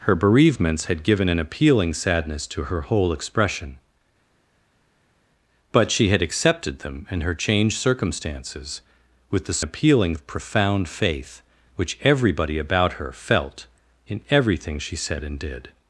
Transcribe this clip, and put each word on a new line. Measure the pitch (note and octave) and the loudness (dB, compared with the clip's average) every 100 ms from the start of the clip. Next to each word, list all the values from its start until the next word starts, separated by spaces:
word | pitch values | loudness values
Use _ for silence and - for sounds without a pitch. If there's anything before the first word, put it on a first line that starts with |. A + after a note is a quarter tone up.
Her | - | 2
bereavements | F2 G2+ A#2+ D#3+ B2+ E2 D#2+ | 4 6 6 6 4 0 0
had | - E2+ | -2 -2
given | D#2 G2+ F#2 | 2 2 2
an | E2+ | 0
appealing | D#2 - D3+ B2 E2+ | -2 2 4 4 2
sadness | D#2 G2 E2+ D2+ D2+ - | -2 0 0 -2 -8 -8
to | - | -8
her | C#2 F2 | -4 -6
whole | D2 A2 F#2 | 0 0 0
expression; | D#2 - - G2+ - C#2 C2 _ _ _ _ _ _ _ _ _ _ _ _ _ _ _ _ _ _ _ | -2 -4 0 0 -2 -12 -16 _ _ _ _ _ _ _ _ _ _ _ _ _ _ _ _ _ _ _
but | A#2+ G#2 | 2 2
she | - G#2 | 2 2
had | G2+ | 2
accepted | F2 - E3 D#3+ D#2 C2+ | 0 2 0 0 -6 -8
them | D2 C#2 - | -10 -12 -8
and | F#2 | -4
her | D#2+ | -4
changed | E2+ - G#2 G#2+ - | -4 0 2 2 2
circumstances | C3 B2+ F#2+ - E2 C#2 C2 - C#2+ - _ _ _ _ _ | 0 0 -2 -4 -8 -10 -12 -14 -14 -16 _ _ _ _ _
with | G2 - | -4 -2
the | - | -6
appealing | D2+ - D3+ C#3 F2 | -6 0 4 4 2
of | D#2+ - | -2 -8
profound | - - A2 G2+ G2+ F2+ | -12 -2 0 2 0 -4
faith | - G2 C#2+ C#2 - _ _ _ - | -2 -2 -2 -10 -20 _ _ _ -6
which | F2+ - | -6 0
everybody | C3+ C#3+ A#2 D2+ D#2 D2+ | 2 4 2 2 -2 -4
about | D2+ F#2 F2+ - | 0 2 2 -2
her | C#2 | -12
felt | - - G#2+ C#2 - - _ _ _ _ | -12 0 0 0 -12 -20 _ _ _ _
in | G2+ - | -12 2
everything | C#3+ A#2 F2 - D2+ | 2 4 0 -2 -8
she | - D#2+ | -8 -8
said | - D2+ | -6 -6
and | D2+ C#2+ | -6 -8
did. | D2+ B1+ - _ | -8 -10 -16 _